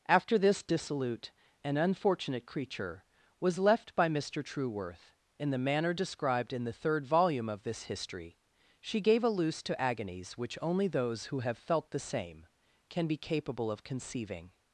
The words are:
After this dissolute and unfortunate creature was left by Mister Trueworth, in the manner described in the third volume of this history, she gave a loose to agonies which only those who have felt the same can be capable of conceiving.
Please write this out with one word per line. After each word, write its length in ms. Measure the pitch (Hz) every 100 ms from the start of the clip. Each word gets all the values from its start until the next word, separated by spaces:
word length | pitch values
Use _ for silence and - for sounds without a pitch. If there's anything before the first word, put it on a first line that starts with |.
| -
After 320 | 180 - 226
this 240 | 196 202
dissolute 680 | - 165 - 147 127 113 - _ _ _
and 140 | 143 143
unfortunate 720 | 175 185 208 180 - 127 -
creature 580 | 156 127 - 95 85 _ _ _ _
was 200 | 180 175
left 340 | 196 233 -
by 160 | - 165
Mister 320 | 147 - 156
Trueworth, 720 | 139 - 131 104 90 90 - _ _ -
in 120 | 147
the 80 | 131
manner 340 | 131 147 170
described 640 | 175 185 - 143 123 117
in 100 | 127
the 80 | 117
third 340 | - 160 156 131
volume 440 | 160 180 135 113
of 140 | 104
this 200 | 117 110
history, 540 | - 101 - 92 85 _ _ _ _ _
she 220 | - 220
gave 220 | 190 226
a 60 | 233
loose 320 | 202 160 -
to 160 | - -
agonies 580 | 127 117 98 92 90 -
which 200 | 120 -
only 260 | 156 185 196
those 380 | 147 123 113 -
who 140 | 135
have 180 | 120 117
felt 320 | - 160 -
the 100 | 143
same 460 | - 131 87 78 82 _ _ _ _
can 200 | 180 165
be 100 | 156
capable 520 | - 156 147 123 113
of 140 | 107
conceiving. 680 | - 131 - 127 101 90 87 _ _